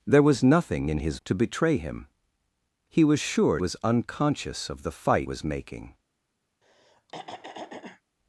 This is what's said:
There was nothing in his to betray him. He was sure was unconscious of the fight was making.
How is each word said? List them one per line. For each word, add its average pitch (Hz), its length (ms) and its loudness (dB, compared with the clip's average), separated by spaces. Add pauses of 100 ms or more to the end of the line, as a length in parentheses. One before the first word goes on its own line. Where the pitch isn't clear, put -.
There 139 160 6
was 143 200 4
nothing 127 460 2
in 78 80 0
his 73 280 -4
to - 100 -2
betray 123 400 0
him. 67 320 -8 (800)
He 165 140 2
was 147 160 4
sure 139 400 2
was 90 260 -2
unconscious 117 880 -2
of 71 120 -12
the 80 100 -6
fight 80 380 0
was 67 200 -8
making. 65 520 -8 (2250)